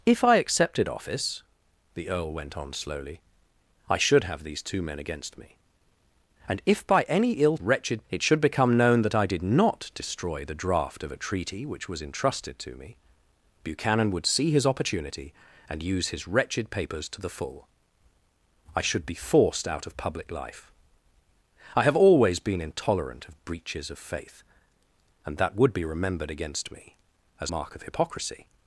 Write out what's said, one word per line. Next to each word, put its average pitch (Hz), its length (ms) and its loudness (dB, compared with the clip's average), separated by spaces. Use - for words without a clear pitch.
"If 233 180 6
I 240 140 8
accepted - 520 2
office," - 540 -8
the 85 160 -8
earl 87 240 -2
went 76 240 -10
on 69 160 -10
slowly, 71 480 -10
"I 95 100 2
should - 260 4
have 78 200 -8
these 76 200 -10
two 98 180 -4
men 76 160 -6
against 73 400 -10
me. - 200 -20
And 101 160 -2
if 202 220 2
by 185 160 4
any 220 300 2
ill 151 280 2
wretched 117 480 0
it - 120 -4
should 156 200 2
become 131 340 4
known 120 260 6
that 107 120 2
I 107 120 4
did 90 160 -2
not 139 520 2
destroy 76 500 -8
the 78 120 -10
draft 80 460 0
of 73 100 -8
a 65 60 -10
treaty 98 480 -6
which 117 220 -10
was 82 140 -8
entrusted - 560 -4
to - 180 -12
me 65 220 -18
Buchanan 107 460 2
would 90 160 -2
see 156 260 2
his 139 140 4
opportunity 73 680 -2
and 78 120 -6
use 90 260 0
his - 200 -8
wretched 113 420 -2
papers 80 380 -6
to - 140 -14
the 90 80 -6
full. 67 400 -10
I 85 60 0
should 85 240 -2
be 85 80 -6
forced - 520 4
out 78 200 -4
of 85 100 -14
public 80 340 -6
life. 71 400 -10
I 117 100 2
have 143 120 4
always 156 420 8
been 95 220 -2
intolerant 78 720 -4
of - 160 -20
breaches 80 440 -8
of 73 80 -12
faith - 460 -12
and 76 140 -8
that 92 180 -2
would 120 160 4
be 85 140 -4
remembered 80 440 -4
against 76 400 -8
me - 280 -20
as 82 100 -6
mark 78 240 -6
of - 80 -16
hypocrisy." - 640 -6